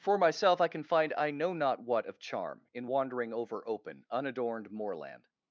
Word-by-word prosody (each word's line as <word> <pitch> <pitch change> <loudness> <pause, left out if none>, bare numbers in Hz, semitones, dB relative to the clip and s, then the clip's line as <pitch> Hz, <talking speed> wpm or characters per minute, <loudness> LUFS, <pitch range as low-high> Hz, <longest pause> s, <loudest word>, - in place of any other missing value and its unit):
For 200 +1 +4
myself, 175 +1 +6
I 170 - +6
can 165 -1 -7
find 155 0 +3
I 150 - +2
know 155 +5 -1
not 145 -6 +1
what 120 -2 +1
of - - -11
charm - - -7
in 120 0 -8
wandering 125 -3 -1
over 115 -1 -5
open, 105 -11 -7
unadorned 120 -5 -3
moorland. 105 - -8
130 Hz, 185 wpm, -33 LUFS, 115-160 Hz, -, myself